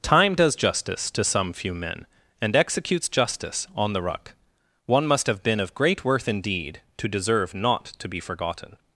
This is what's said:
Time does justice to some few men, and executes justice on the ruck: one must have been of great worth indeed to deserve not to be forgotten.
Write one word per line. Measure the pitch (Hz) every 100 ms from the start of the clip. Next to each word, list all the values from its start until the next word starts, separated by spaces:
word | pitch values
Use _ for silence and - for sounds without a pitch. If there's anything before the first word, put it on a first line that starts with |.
Time | - 156 202
does | 180 160
justice | - 98 - - 92 -
to | -
some | 104 101 92
few | - 95
men, | 87 85 - - _ _ _
and | 110
executes | 127 - - - 175 -
justice | - 120 - 82 - -
on | - 104
the | 95
ruck: | 87 80 - - _ _ _ _ -
one | 127
must | 151 139 -
have | 104
been | 117 110
of | 95
great | - 151 196
worth | 127 131 -
indeed | 104 104 92 73 78 _ -
to | 113
deserve | 101 95 113 92
not | 95 113 117 - -
to | 90
be | 90
forgotten. | - 90 85 - - - _